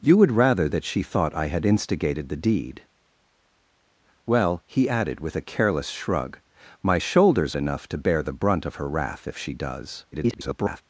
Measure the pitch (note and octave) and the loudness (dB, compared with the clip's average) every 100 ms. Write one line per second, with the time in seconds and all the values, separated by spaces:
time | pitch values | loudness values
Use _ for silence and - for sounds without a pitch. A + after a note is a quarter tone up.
0 | C3 G3 F#3 A2 C3 G2+ D#2 D#2 - G#2 | 6 6 6 6 4 4 2 0 -2 -4
1 | F2 - D#2 D#2+ D2+ E2+ F2 G#2 - E2 | -2 0 0 -2 -2 0 2 2 0 -2
2 | D#2 D2 C#2 D2+ A2+ G2 B1+ C2 _ _ | -2 -2 -6 -4 -2 -2 -4 -14 _ _
3 | _ _ _ _ _ _ _ _ _ _ | _ _ _ _ _ _ _ _ _ _
4 | _ _ - A#2 F2+ F2 _ B2 C3 A#2 | _ _ 0 2 2 -2 _ 0 0 0
5 | F2 B1 D#2 - - - G#2+ D#2 - - | -2 -4 -6 -6 -6 0 0 0 -6 -10
6 | - E2+ B1+ - _ _ - - F#2+ F2 | -4 -4 -4 -12 _ _ -20 -6 0 0
7 | - F3 G3 A2+ D2 D2 C#2+ C#2+ - D#2 | 2 4 6 4 0 -2 -2 -4 -6 -4
8 | D#2+ D#2+ C#2+ C#2 G2+ F2+ D2 - C#2+ D#2 | 0 0 -2 -2 0 0 -2 -6 -4 -4
9 | C2 - - - - C#2 C#2+ C2 - - | -4 -8 -12 -10 -10 -8 -8 -8 -12 -16
10 | - C2+ A#2 - - - G2+ - | -12 -4 -4 -4 -10 -4 -4 -4